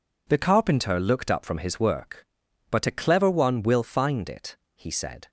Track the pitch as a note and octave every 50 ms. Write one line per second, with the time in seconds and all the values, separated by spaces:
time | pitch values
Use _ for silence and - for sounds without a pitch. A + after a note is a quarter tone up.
0 | _ _ _ _ _ _ D3+ D3 - F3 F#3+ A3 A3 - D3+ B2 - G#2 F2+ F2+
1 | F#2 G2+ B2+ C3 - - F#2+ - - - F2+ C#2 D#2 F2+ - - A2 G#2+ D#2+ C2+
2 | - _ - - _ _ _ _ _ _ _ _ _ _ - A2 - B2 - -
3 | - D#3+ E3 F#3+ G3 F#3+ F3+ E3 C#3 B2+ B2+ A#2+ G2 A2+ B2 B2 A2+ - - C3
4 | C3 D3 C#3+ A#2 F2 - - - - - - _ _ _ _ _ - E2 D2+ -
5 | - C#2+ B1 - - _